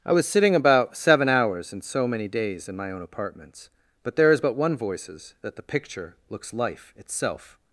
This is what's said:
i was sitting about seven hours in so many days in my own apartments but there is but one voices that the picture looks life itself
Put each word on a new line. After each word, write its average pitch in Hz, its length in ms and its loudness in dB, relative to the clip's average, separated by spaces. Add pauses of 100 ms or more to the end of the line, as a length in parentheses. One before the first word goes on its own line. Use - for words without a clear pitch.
i - 100 0
was 170 140 2
sitting 202 280 4
about 135 420 4
seven 143 320 4
hours 110 420 0
in 98 100 -10
so 127 260 -4
many 113 200 -6
days 101 400 -6
in 92 80 -12
my 95 160 -8
own 92 120 -10
apartments 85 680 -12 (320)
but - 140 -8
there 156 160 6
is 147 100 4
but 131 160 -2
one 151 220 0
voices 90 640 -8
that - 160 -10
the - 60 -16
picture 98 520 -8 (140)
looks - 240 -12
life 110 420 -6
itself - 640 -8 (140)